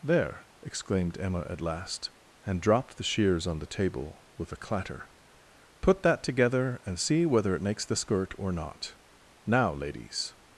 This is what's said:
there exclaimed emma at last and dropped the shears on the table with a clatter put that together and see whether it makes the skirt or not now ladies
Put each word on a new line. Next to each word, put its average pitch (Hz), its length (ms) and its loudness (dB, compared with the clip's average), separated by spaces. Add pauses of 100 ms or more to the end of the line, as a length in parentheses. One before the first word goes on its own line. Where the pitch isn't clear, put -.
there 135 440 0 (160)
exclaimed 90 560 -2
emma 90 300 -2
at 85 120 -6
last 82 480 -4 (360)
and 92 160 0
dropped 107 360 4
the 117 60 -8
shears 92 420 2
on 82 140 -2
the 76 80 -8
table 80 580 -4 (120)
with - 140 -6
a - 40 -8
clatter - 540 -8 (720)
put 190 240 4
that 165 200 4
together 127 600 2
and 92 140 -4
see 160 260 2
whether 104 300 4
it 78 80 0
makes 101 240 -2
the 113 100 -2
skirt 95 420 0
or 98 140 -4
not - 440 -8 (500)
now 110 280 4
ladies 71 640 -8 (220)